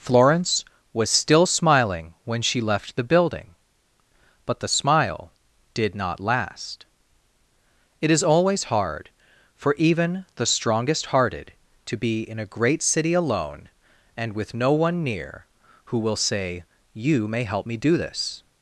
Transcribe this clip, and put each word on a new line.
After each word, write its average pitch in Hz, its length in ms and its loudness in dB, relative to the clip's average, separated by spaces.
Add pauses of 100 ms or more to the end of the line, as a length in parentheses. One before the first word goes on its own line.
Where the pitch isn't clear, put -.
Florence 139 640 4 (280)
was 113 180 0
still 160 340 6
smiling 107 680 2 (100)
when 117 160 -4
she - 180 -2
left 104 360 -2
the 127 80 -2
building. 160 500 0 (920)
But 123 120 -4
the 104 80 -6
smile 135 640 0 (440)
did 110 180 -2
not 95 260 -6
last. - 680 -6 (1120)
It 156 80 0
is 156 140 4
always 180 400 2
hard, 92 480 -4 (440)
for - 200 0
even 170 500 0 (120)
the 120 100 -2
strongest 123 580 0
hearted 120 480 0 (320)
to 120 120 -6
be 110 260 -2
in 110 180 -10
a 107 60 -6
great 123 360 0
city 160 300 0
alone 92 560 -2 (480)
and 113 160 -6
with 104 220 -6
no 123 180 2
one 165 320 0
near 107 420 -6 (380)
who 120 140 -4
will 110 180 0
say, 90 480 -4 (300)
"You 113 340 0
may 117 160 -2
help 101 240 -4
me 117 100 -6
do 147 220 2
this." - 460 -8 (180)